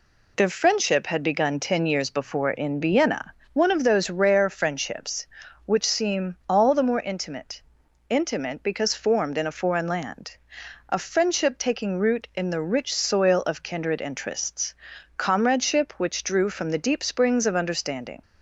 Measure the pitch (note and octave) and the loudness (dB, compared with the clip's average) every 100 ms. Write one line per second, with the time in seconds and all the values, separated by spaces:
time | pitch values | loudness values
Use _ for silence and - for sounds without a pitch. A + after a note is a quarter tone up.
0 | _ _ _ - G3 - E4+ G#4 - D3 | _ _ _ 2 2 4 4 4 2 0
1 | - D#3+ D3+ D3+ D3 C#3+ - F3 E3 C#3+ | 2 -2 -2 0 0 0 0 0 2 0
2 | C3+ C#3+ C#3 D3 C#3 - D3 C#3+ D#3+ G#3 | 0 -4 -4 -2 -2 -2 -4 -2 2 4
3 | D4 - - - _ C4+ F4+ F4+ B3 G#3 | 2 0 -8 -20 _ 2 2 4 2 2
4 | F3+ F3+ G3 G3 G3 - D#3+ C#3 - - | 0 0 4 4 2 0 -4 -2 -6 -6
5 | - - - - - - - G#3+ - - | -8 -10 -12 -20 -20 -18 -2 0 0 -2
6 | G#3+ G3 F#3 F3 - F#3+ A#3 C#4+ B3+ A#3+ | -2 -2 -4 -8 0 4 6 4 2 0
7 | - F#3+ - C3+ - - _ _ _ _ | -4 -8 -8 -10 -12 -18 _ _ _ _
8 | _ B3+ E4 F3+ C3 C#3+ G3+ G3+ G#3+ - | _ 0 0 -4 -4 -4 -6 -2 -2 0
9 | G#3+ A3 D3 D3 D#3 - F3+ F3 E3+ F3 | 0 2 0 -2 -4 -2 0 0 0 -4
10 | B2 - - - _ - - - - F#3+ | -6 -12 -18 -20 _ -20 -18 -20 -4 -4
11 | - E4 F4 - D4 B3+ B3 A3+ G#3 F#3 | 0 2 2 2 0 0 -2 -2 -2 0
12 | G#3+ A#3 - - F3+ E3 D#3+ B3 - - | 2 0 -4 -4 -2 -2 0 -2 -2 -4
13 | - G3+ F#3 F3+ - D#3 - E3+ D#3+ D#3 | 0 4 6 4 2 -6 -6 -4 -2 -2
14 | C#3+ C3 - - - - - - - - | -4 -6 -8 -6 -8 -6 -8 -8 -20 -20
15 | - - - F#3+ A#3 C4 - D4 D4 - | -14 -4 0 2 2 2 2 0 0 -2
16 | F3+ - - F#3+ G3 - E3 D#3 A#3+ D4 | -4 -4 -2 0 0 -2 -2 -2 0 -2
17 | - - B3 B3 A3 F3+ F3 E3 - C3 | -2 0 2 4 2 0 -2 -4 -4 -6
18 | B2 - _ _ | -10 -14 _ _